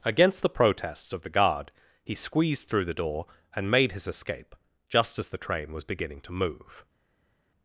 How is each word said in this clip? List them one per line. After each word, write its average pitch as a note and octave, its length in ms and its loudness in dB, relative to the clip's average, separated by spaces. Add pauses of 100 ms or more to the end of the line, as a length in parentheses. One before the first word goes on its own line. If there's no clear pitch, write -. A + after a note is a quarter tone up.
Against E3+ 380 4
the - 80 2
protests - 640 2
of F2 80 -6
the - 80 -12
guard, E2 420 2 (320)
he A2 120 -4
squeezed D#3 520 -2
through G2+ 180 0
the E2+ 80 -4
door D#2+ 340 -4 (260)
and G2 160 -4
made B2 220 2
his F#2+ 160 -8
escape E2 460 -8 (340)
just - 300 0
as G#2+ 100 -6
the - 100 -10
train D#2 340 -6
was D#2 120 -8
beginning D#2+ 380 -8
to - 100 -14
move. F2+ 520 -4 (800)